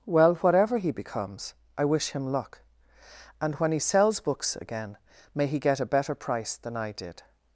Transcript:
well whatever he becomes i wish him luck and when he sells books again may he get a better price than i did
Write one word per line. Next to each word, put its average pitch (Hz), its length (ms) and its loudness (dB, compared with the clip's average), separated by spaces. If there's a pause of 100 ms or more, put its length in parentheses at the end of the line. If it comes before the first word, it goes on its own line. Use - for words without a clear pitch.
well 170 280 6
whatever 196 440 4
he 185 120 -2
becomes 101 600 -8 (240)
i 147 80 0
wish 147 240 0
him 135 220 -6
luck 135 300 -6 (800)
and 156 160 -2
when 160 160 0
he 156 80 0
sells 208 400 2
books - 360 -4
again 110 420 -10 (380)
may 143 100 0
he 143 140 -2
get 135 200 2
a 131 60 0
better 139 300 0
price 117 420 -6
than 117 180 -10
i 110 160 -4
did 90 300 -12 (340)